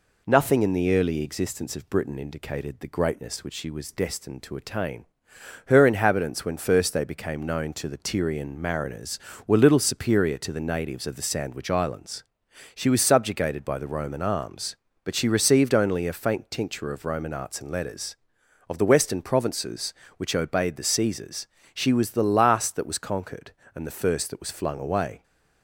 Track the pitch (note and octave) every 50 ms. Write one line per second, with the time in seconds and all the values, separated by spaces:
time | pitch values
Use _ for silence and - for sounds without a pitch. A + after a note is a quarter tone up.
0 | _ _ _ _ _ - B2 C#3 C#3 - C#3 B2 G#2+ G2 F#2 F2+ F2 F#2 F#2+ F#2+
1 | F2+ E2+ D#2+ D2+ D2+ C#2+ - - F#2 - - - E2+ - - D2+ C#2+ _ - F#2+
2 | C#2 - C#2+ C2+ C#2 D2 C#2+ D2+ - - D2 C#2+ C#2 C#2+ C2 - - C2+ - -
3 | E2+ E2 - - A#1+ A#1+ - - - D2 - - - D#2+ D2+ D2+ D2 - - -
4 | F#2+ D2+ - - - D2 C2+ C2 - - C#2+ C2+ _ - - G#2+ F#2+ D#2 B1+ A1+
5 | - _ _ _ _ _ - - - - - - _ - B2+ C3+ C#3+ B2+ A2 G2
6 | A2 G#2+ F#2+ G2 F2 D2 - - - F2+ E2 D#2+ - - F#2 F2+ F2+ - - D#2+
7 | D2 C#2+ D#2 - - E2 D#2 D2+ D2+ D#2+ E2 E2 D#2 D#2 D2+ - - D#2 C#2+ -
8 | _ - - G2 F2 E2 D#2 D2+ C#2+ C#2+ C#2 D2+ E2 F2 E2+ D#2+ D2 C2+ A#1+ G#1+
9 | A#1 - - - - - - - - - G#2+ A2 B2 D3 D3 C3 - - - _
10 | - A#2+ A2+ G#2 F#2 E2 C#2 C2 - - D2+ D#2+ D#2+ E2 E2 E2 D#2+ D2+ C2 B1+
11 | - D#2 C2 C2+ C#2 - - E2 C#2+ C2+ B1 C2 C2 - F2+ F2+ F2 D2+ A#1 -
12 | - - - - _ _ _ _ _ _ _ - - - _ - - C3 B2+ A#2+
13 | - - C#3 B2+ G#2+ G#2+ G2 - F2 D#2 D2 C#2+ C#2 C#2+ C#2 C2+ C#2+ C#2 D2 D#2
14 | D2+ C#2+ C#2 C#2+ F2 G2+ G#2 D#2 B1+ G#1 G1+ - - - - _ _ _ _ _
15 | _ F#2 - - - A#2 A2 G#2+ - - C#3 C3+ C#3 B2 B2+ A2 G#2 G2 F#2 F2
16 | F2 F2 E2 - - A2+ A2 - - _ - - A2 F2 - - - C#2+ C#2+ C#2
17 | - E2 D#2+ D#2+ D#2+ D#2 D2+ C2+ C2 - - - C#2 C#2 E2 F2+ E2 B1+ - -
18 | - - - _ _ _ _ _ _ _ _ _ _ - F2 E2 G#2 G2 C3 D3
19 | - - G#2 F2+ - - C3 C3 A#2 A2 - - - B1 A#1 - - - - _
20 | - - _ _ F#2+ - - F2+ E2 D#2 - F#2 F2+ F2+ D2+ - - - - -
21 | A2 A2+ F#2+ - - - - - - _ _ _ _ _ _ - - C3+ B2+ A#2+
22 | A#2 G#2+ - A#2 G#2+ G#2 G#2 G#2+ A#2 A#2+ A2+ A2+ - - - - - - - -
23 | - - G#2 F#2+ F#2 - - - - - _ _ _ - _ D#2+ D#2+ D2+ - -
24 | - F#2 E2+ D#2+ - - - - - - - - F#2 D#2 D2 C2+ C#2 D2 F#2 G2+
25 | F2 B1+ G1+ - _ _ _ _ _ _ _ _